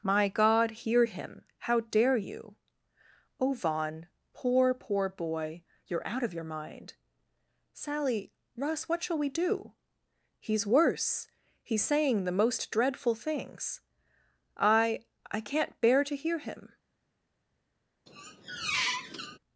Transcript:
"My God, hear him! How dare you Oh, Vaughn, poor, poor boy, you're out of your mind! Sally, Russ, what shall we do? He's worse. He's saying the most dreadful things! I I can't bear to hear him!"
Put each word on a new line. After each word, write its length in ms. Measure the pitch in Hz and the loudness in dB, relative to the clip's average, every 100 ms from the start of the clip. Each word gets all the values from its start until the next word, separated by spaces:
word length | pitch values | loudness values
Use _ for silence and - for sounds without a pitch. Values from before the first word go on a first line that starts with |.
"My 260 | 190 202 202 | 2 2 2
God, 420 | 202 214 226 226 | 4 4 4 2
hear 340 | 214 220 240 | -2 2 4
him! 400 | 226 175 - - _ _ | 4 0 -10 -12 _ _
How 220 | - 233 | 0 0
dare 360 | 226 214 247 254 | 2 2 4 2
you 380 | 151 73 - - _ _ _ _ _ _ _ _ | -2 -10 -12 -18 _ _ _ _ _ _ _ _
Oh, 140 | 262 | 0
Vaughn, 540 | 247 165 156 156 160 170 _ _ | 0 -2 0 -2 -6 -14 _ _
poor, 400 | - 247 254 254 | -4 2 4 4
poor 360 | 254 - 202 190 | 0 -2 0 0
boy, 520 | 190 165 160 156 170 _ _ _ | -2 -4 -2 -4 -8 _ _ _
you're 200 | 170 - | -4 -2
out 160 | 233 | -2
of 100 | 233 | -2
your 120 | 170 160 | -4 -6
mind! 480 | 156 156 - - - _ _ _ _ _ _ _ | -8 -8 -12 -16 -20 _ _ _ _ _ _ _
Sally, 580 | - - 294 285 220 - _ _ - | -12 -6 -2 0 0 -4 _ _ -6
Russ, 320 | 294 311 - | -4 -4 -2
what 160 | 330 | -2
shall 140 | - 320 | 0 -2
we 100 | 285 | 0
do? 460 | 269 349 233 - _ _ _ _ _ _ _ | 0 0 0 -4 _ _ _ _ _ _ _
He's 260 | - 214 208 | -2 -2 4
worse. 640 | 254 320 170 - - - _ _ _ | 4 4 0 -4 -6 -10 _ _ _
He's 220 | - 214 | -4 -2
saying 400 | - 294 294 220 | 0 2 2 2
the 80 | 180 | 0
most 400 | 180 226 240 - | 2 2 0 -2
dreadful 420 | 214 262 262 247 | 0 0 0 -2
things! 680 | 226 311 302 - - - - _ _ _ _ _ _ _ - | -2 -4 -4 -6 -10 -12 -12 _ _ _ _ _ _ _ 0
I 460 | 208 220 226 220 _ _ - | 4 4 2 -2 _ _ -6
I 100 | 220 | -6
can't 400 | 220 294 - - | -2 -2 -2 2
bear 240 | 233 262 277 | 4 4 2
to 100 | 277 | -2
hear 220 | 320 339 | -2 -4
him!" 340 | 240 - - _ _ _ _ _ _ _ _ _ _ _ _ _ - 1077 1077 1077 1077 1077 1077 1077 960 988 988 - 1077 1077 _ | -6 -12 -16 _ _ _ _ _ _ _ _ _ _ _ _ _ -20 -20 -20 -20 -14 -8 -2 0 0 -2 -6 -12 -12 -16 _